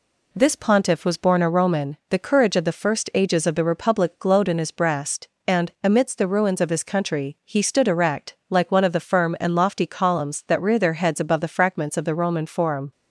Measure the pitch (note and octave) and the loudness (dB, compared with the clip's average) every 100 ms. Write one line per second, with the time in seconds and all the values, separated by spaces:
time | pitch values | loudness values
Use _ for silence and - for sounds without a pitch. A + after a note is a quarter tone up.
0 | _ _ _ F#3 C#4 - - G3+ F#3+ D#3+ | _ _ _ 0 0 0 2 2 2 0
1 | F3+ E3 F#3 F3+ E3+ F3 F3+ D#3 C#3 D3+ | 0 0 0 2 2 2 0 0 -4 -10
2 | _ F#3 - C#4 A3+ F3+ E3 - G#3 A3 | _ -6 2 2 4 2 -2 -4 -4 -2
3 | - - F#3+ E3+ E3+ D#3+ E3 E3 A3+ G#3+ | -2 -2 0 0 0 0 -2 0 0 0
4 | E3+ _ F#3+ G3 F#3+ E3 D#3+ - E3+ C#3+ | 0 _ 2 2 2 -2 -4 -2 -2 0
5 | D3 - - _ - F3+ F3 _ G3 A3 | -6 -10 -12 _ -2 0 -2 _ 2 2
6 | C4 - F#3+ G3+ G#3 F#3 E3 E3 - G3 | 2 -2 -2 0 0 0 -2 -2 -2 -4
7 | G3 D3+ C#3 - _ G#3 G3+ C4+ A3+ E3+ | -2 -4 -6 -10 _ -2 0 2 2 2
8 | E3+ C#3+ - _ _ F#3 E3+ F#3+ F#3+ E3+ | 0 -2 -10 _ _ 0 2 2 2 -2
9 | - F#3 E3+ E3 F3 F3 F#3+ - F3+ - | 0 0 0 -2 -2 0 0 0 -6 0
10 | F3+ F3 C#3+ D3 - E3 F#3+ A3+ F3+ D#3+ | 0 0 -4 -8 -2 0 2 2 0 0
11 | F3 D#3+ D#3 D#3+ E3 - F#3 - D3 - | -2 -2 -2 -2 -2 0 0 0 -4 -4
12 | D#3+ D#3 F3 E3+ D#3 - E3 C#3 C#3 _ | -4 -2 -2 -2 -4 -2 -2 -2 -8 _
13 | _ | _